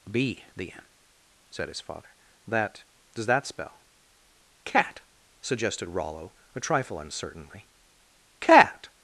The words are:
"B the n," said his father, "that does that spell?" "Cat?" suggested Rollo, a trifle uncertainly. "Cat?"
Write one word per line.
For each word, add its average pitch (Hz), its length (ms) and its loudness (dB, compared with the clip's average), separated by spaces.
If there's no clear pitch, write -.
"B 117 360 -2
the 92 160 -8
n," - 120 -20
said 82 180 -8
his - 140 -12
father, - 280 -14
"that 107 360 -2
does 113 100 -6
that 127 200 2
spell?" - 340 -12
"Cat?" - 380 0
suggested 107 480 -4
Rollo, 80 440 -8
a 127 60 -8
trifle 127 400 -2
uncertainly. 78 680 -14
"Cat?" - 500 8